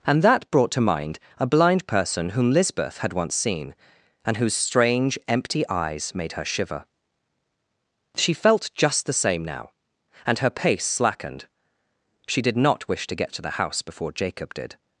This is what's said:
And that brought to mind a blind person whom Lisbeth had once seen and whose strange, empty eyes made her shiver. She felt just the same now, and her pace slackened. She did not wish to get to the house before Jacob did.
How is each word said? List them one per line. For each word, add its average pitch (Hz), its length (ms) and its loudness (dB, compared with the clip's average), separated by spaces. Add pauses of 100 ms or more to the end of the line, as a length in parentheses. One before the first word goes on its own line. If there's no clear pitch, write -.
And 151 180 4
that 240 280 4
brought 127 200 4
to 127 100 0
mind 80 380 0 (200)
a 135 60 2
blind 170 420 4
person 90 420 0
whom 120 220 2
Lisbeth 131 480 0
had 90 140 -4
once 87 220 -2
seen 76 400 -4 (500)
and 113 120 0
whose 113 160 0
strange, 123 640 2 (100)
empty 127 400 -2
eyes 78 460 -4
made 85 200 -6
her 78 120 -6
shiver. 78 400 -4 (1300)
She - 180 0
felt 220 420 2
just - 300 0
the 143 80 -2
same 87 300 0
now, 67 280 -10 (540)
and 117 140 2
her 131 100 2
pace - 360 0
slackened. 73 600 -2 (840)
She - 140 -2
did 117 160 0
not 135 300 2
wish 92 200 -4
to - 80 -6
get - 180 -4
to - 80 -12
the - 100 -6
house - 300 -4
before 85 300 -8
Jacob - 420 -6
did. - 220 -10 (240)